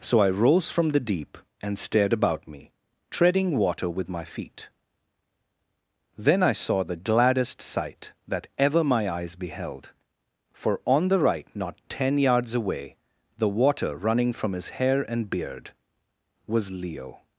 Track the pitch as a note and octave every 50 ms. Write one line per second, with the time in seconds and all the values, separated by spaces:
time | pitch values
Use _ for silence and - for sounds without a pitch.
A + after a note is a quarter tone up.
0 | - - B2 A2 G2+ G2 F#2 G2 A2+ C3 D#3+ F#3 - - - F3 E3 D#3 C#3+ C#3+
1 | B2+ G#2 G2 E2 D2 _ - - _ _ _ _ - G#2 G#2 - - - - G#2+
2 | G2+ G2 A2+ G#2+ G#2+ F#2 D#2+ D#2 _ - D2+ C#2+ C#2 - _ _ _ _ _ _
3 | _ _ - - E3+ F3 F3 F#3+ F#3+ F#3 D#3 A#2 G2+ F2+ E2+ - - F2 E2+ F#2
4 | F2+ F2 F2+ E2+ E2 - - - F#2 - _ - - - _ _ _ _ _ _
5 | _ _ _ _ _ _ _ _ _ _ _ _ _ _ _ _ _ _ _ _
6 | _ _ _ - G#2 C3 F3 G3 F#3+ C#3+ G#2+ - - - G#2+ F#2+ F#2 E2+ F2 E2+
7 | F#2 A2+ A2 A#2 A#2+ B2+ C3 C3 B2+ - - - - - - - D#2 D2+ - _
8 | - - - _ _ - G#2 F2+ - - _ - C#3 C#3+ C#3+ E3 D#3+ C#3+ B2+ A#2
9 | G#2+ F#2+ F2 F2 F2 E2+ F2 F2+ F#2 F2 - F#2 F2+ D#2 C2+ C2+ - - _ _
10 | _ _ _ _ _ _ _ _ _ _ _ _ - A2 G#2 - _ - C3 D3+
11 | F3+ F#3 F#3+ F#3 D#3 A2+ F2 D#2 - - _ G#2 F#2+ F2+ F2 _ _ _ - -
12 | C3 C3+ C#3+ C#3+ C#3 C3 B2 B2 A#2+ A2+ A#2 B2 A2 G2 E2 C#2 C#2 C#2 - _
13 | _ _ _ _ _ _ _ - A2+ G#2 G2+ G#2+ B2 C#3+ C#3+ - - D#2 C#2+ D2+
14 | F#2 G#2+ A2+ A#2+ B2 B2 A2+ - - G2+ F#2 F2+ F2+ - - - C3 C3 C3 C#3
15 | C#3 - A#2 A#2 A2 G2 - F2+ D#2+ C#2 C2+ C2 - - _ _ _ _ _ _
16 | _ _ _ _ _ _ _ _ _ - A2 A#2 G2+ F#2+ F#2+ F#2 F2+ F2 D#2 C2+
17 | C2 C2 A#1 - _ _ _